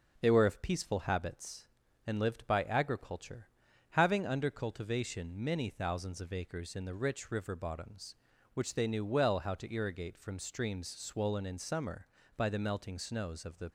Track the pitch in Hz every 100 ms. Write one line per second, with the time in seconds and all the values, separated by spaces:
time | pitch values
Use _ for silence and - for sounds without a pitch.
0 | _ - 117 113 104 - - 175 - 98
1 | - 92 87 - - - - _ _ _
2 | - 107 110 113 - 104 - 117 143 120
3 | - 92 - 120 - _ _ _ _ -
4 | 175 202 165 135 143 - 117 - 107 120
5 | 120 - 85 92 127 165 110 - 90 90
6 | 92 87 87 95 85 87 85 98 92 92
7 | 135 135 - 113 98 87 87 80 90 101
8 | - - _ _ _ - 123 - 113 110
9 | 101 135 131 95 87 92 - 113 104 87
10 | 87 - - 95 - - 117 95 87 -
11 | - 110 104 104 95 90 - 160 123 -
12 | - _ - - 110 104 104 101 - 92
13 | - 117 92 80 85 87 85